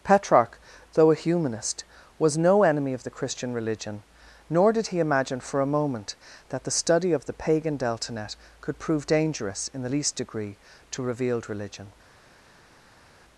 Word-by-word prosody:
Petrarch, 195 Hz, -, +5 dB, 0.3 s
though 160 Hz, 0 st, +8 dB
a 155 Hz, 0 st, +1 dB
Humanist, 160 Hz, -9 st, -1 dB, 0.3 s
was 155 Hz, 0 st, +3 dB
no 180 Hz, +5 st, +6 dB
enemy 145 Hz, -5 st, +3 dB
of 125 Hz, -1 st, -8 dB
the 125 Hz, -, -9 dB
Christian 125 Hz, -1 st, -6 dB
religion, 110 Hz, -2 st, -6 dB, 0.5 s
nor 185 Hz, +8 st, +5 dB
did 225 Hz, -2 st, 0 dB
he 185 Hz, -5 st, -3 dB
imagine 135 Hz, -4 st, +1 dB
for 140 Hz, +2 st, -2 dB
a 140 Hz, +2 st, 0 dB
moment 135 Hz, -9 st, -2 dB, 0.3 s
that -, -, -7 dB
the -, -, -3 dB
study 170 Hz, +1 st, +3 dB
of 150 Hz, -, 0 dB
the -, -, -9 dB
Pagan 155 Hz, -2 st, 0 dB
deltanet 115 Hz, -4 st, -5 dB, 0.3 s
could 150 Hz, -2 st, -7 dB
prove 155 Hz, -4 st, -2 dB
dangerous 155 Hz, -11 st, 0 dB
in 135 Hz, -2 st, -10 dB
the 125 Hz, +2 st, -5 dB
least 145 Hz, 0 st, 0 dB
degree 105 Hz, -5 st, -8 dB, 0.3 s
to 130 Hz, -, -6 dB
revealed 125 Hz, -2 st, -3 dB
religion. 100 Hz, -1 st, -10 dB
135 Hz, 155 wpm, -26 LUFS, 115-160 Hz, 0.5 s, though